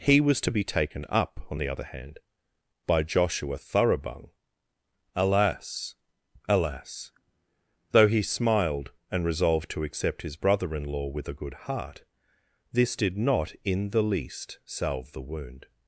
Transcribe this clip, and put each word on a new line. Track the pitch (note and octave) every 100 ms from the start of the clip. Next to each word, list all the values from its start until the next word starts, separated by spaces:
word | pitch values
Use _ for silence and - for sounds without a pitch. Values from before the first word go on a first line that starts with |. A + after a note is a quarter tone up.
He | - C#3+
was | D3 C#3
to | -
be | G#2+
taken | - - D#2 D2 D2
up, | A2 - - -
on | D2+
the | C#2
other | C#2
hand, | A#1 C2+ C2+ D2+ _ _ _ _ _ _ -
by | E2
Joshua | D#2 F#2 F2 - C#2+ C#2
Thoroughbung. | - G2 A#2 D#2 A#1+ - D2 _ _ _ _ _ _ _ _
Alas! | - G2 G2 G2+ - - - - - _ _ _ - -
alas! | G2+ D#2+ C2+ - - - _ _ _ _ _ _ _ _
though | A2+ G#2+
he | A2+
smiled | G2 - A#2 G#2+ E2+ C#2+ C#2+ _ _
and | F#2
resolved | E2+ D#2+ F2 D#2+ -
to | E2
accept | D#2 - E2+ -
his | D#2+ C#2+
brother | F#2+ G2+ E2
in | D2+
law | C#2+ C#2+ C#2+
with | D2 C#2+
a |
good | C#2+ C#2 - -
heart, | C3 C#2 - _ _ _ _ _ _ _
this | A#2+ B2
did | - G2+ F#2+
not | B2 A2+ D2+ -
in | G2+ F#2 G2+
the | A2
least | G#2+ F#2+ B1 - - -
salve | - - D#2+ C2+ B1+
the | - C2+
wound. | D#2 C2 B1+ - _